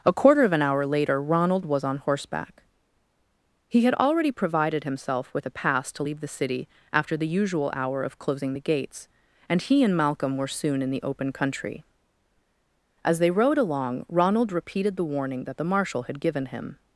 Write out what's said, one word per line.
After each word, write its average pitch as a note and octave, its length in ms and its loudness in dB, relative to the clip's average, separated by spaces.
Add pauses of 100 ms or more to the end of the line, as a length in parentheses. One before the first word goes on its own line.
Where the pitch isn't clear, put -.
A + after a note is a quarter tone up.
A F3+ 100 4
quarter D4 280 6
of A3 100 4
an D#3 120 4
hour C#3 240 2
later C#3+ 340 2
Ronald F3 420 2
was C#3+ 200 -2
on C3+ 140 -2
horseback. - 640 -6 (1040)
He A#3+ 180 4
had B3 80 4
already D#4 380 2
provided D#3 520 0
himself C3+ 480 -4
with C3 140 -4
a C3 60 -6
pass C3+ 400 0
to - 120 -6
leave D3+ 200 -4
the D3 80 -8
city C3 400 -4 (240)
after D3+ 240 0
the D#3 100 -2
usual E3+ 480 0
hour C3 300 -2
of - 140 -8
closing C3+ 360 -4
the C#3+ 80 -8
gates, - 480 -4 (400)
and F3 120 2
he C#4 220 4
and G3 140 4
Malcolm D3 400 0
were C3+ 100 -2
soon C#3 360 -2
in C3 80 -2
the C3+ 100 -4
open C3+ 320 -4
country. - 500 -4 (1200)
As E3 140 2
they F3 140 2
rode A#3+ 260 2
along C#3 500 -2
Ronald G3 440 2
repeated F#3+ 460 -4
the E3+ 140 -4
warning C3+ 340 -4
that C3+ 120 -10
the E3 140 -2
marshal F#3+ 320 0
had C#3+ 160 -8
given D3 280 -2
him. - 300 -10 (180)